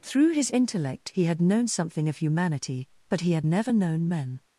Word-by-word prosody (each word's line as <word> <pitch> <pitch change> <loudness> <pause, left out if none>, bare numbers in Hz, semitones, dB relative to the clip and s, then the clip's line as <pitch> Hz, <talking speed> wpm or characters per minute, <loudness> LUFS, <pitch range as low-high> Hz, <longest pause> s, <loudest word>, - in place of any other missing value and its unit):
Through 305 +5 +3
his 285 -6 +1
intellect 225 - -1
he 185 -2 +2
had 170 0 -1
known 210 +7 +3
something 170 -7 -2
of 150 -3 -3
humanity, 150 -5 -2 0.2
but 190 -4 -1
he 175 0 +2
had 160 -1 -1
never 205 +10 +1
known 170 -6 +1
men. 135 -7 -5
175 Hz, 195 wpm, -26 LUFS, 155-215 Hz, 0.2 s, Through